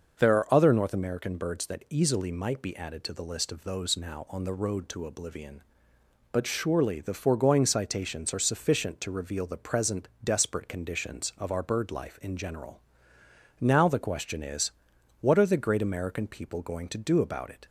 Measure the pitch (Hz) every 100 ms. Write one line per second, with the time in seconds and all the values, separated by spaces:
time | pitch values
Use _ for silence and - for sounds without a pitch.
0 | _ _ 113 107 - 151 160 113 98 98
1 | 92 90 98 90 87 85 - 90 - 147
2 | 165 113 92 87 104 135 98 87 82 80
3 | - - 85 85 - 82 92 95 90 -
4 | 85 76 78 95 92 95 104 101 85 92
5 | 80 78 85 78 73 71 _ _ _ _
6 | _ _ _ 117 123 - 160 170 120 80
7 | - 95 135 120 135 143 123 110 98 101
8 | 92 82 82 95 - 107 - 156 92 82
9 | - 95 87 98 90 87 - 117 110 95
10 | - _ 110 107 - 87 - 92 87 85
11 | - 64 - - 95 92 90 117 107 71
12 | 67 - 98 92 92 80 64 - _ _
13 | _ _ - - _ _ 123 139 170 131
14 | - 85 - 80 71 71 - _ _ _
15 | _ _ 120 170 202 175 113 107 104 90
16 | 92 - 104 - 85 85 85 85 87 110
17 | 110 165 78 67 64 - -